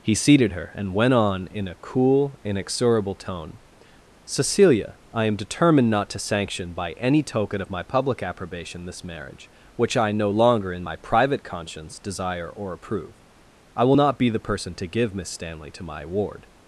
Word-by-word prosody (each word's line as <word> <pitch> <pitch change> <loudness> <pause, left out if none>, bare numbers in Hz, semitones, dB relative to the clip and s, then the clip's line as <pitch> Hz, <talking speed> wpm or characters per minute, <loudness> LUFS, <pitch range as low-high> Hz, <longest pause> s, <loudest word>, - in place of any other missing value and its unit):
He 110 - +2
seated 125 -3 +6
her, 90 - -9
and 100 -2 -7
went 120 +5 +4
on 100 -6 +2
in 100 +2 -7
a 85 - -13
cool, 135 +2 +2
inexorable 105 +1 0
tone, 90 -3 -12 0.7
"Cecilia, - - +4 0.2
I 115 -1 0
am 105 -1 0
determined 130 - +3
not 100 -2 0
to 100 - -7
sanction 100 -4 -3
by 85 0 -6
any 135 +6 +2
token 105 -7 -4
of 95 - -8
my - - -6
public - - -1
approbation 90 0 -9
this 90 - -12
marriage, 85 -3 -14 0.2
which - - 0
I 105 -1 +2
no 105 -1 0
longer 110 -3 +3
in 90 0 -8
my 80 -2 -8
private - - +1
conscience 80 -2 -12
desire 90 -3 -6
or 100 -4 -10
approve; - - -9 0.6
I 120 - +2
will 135 +3 +6
not 140 -3 +4
be 125 -1 +3
the 110 -1 -2
person 95 -4 -5
to 95 +1 -8
give 115 +2 -1
Miss 95 -3 -8
Stanley 80 -4 -10
to - - -15
my - - -11
ward." - - -5
100 Hz, 185 wpm, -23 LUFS, 90-115 Hz, 0.7 s, seated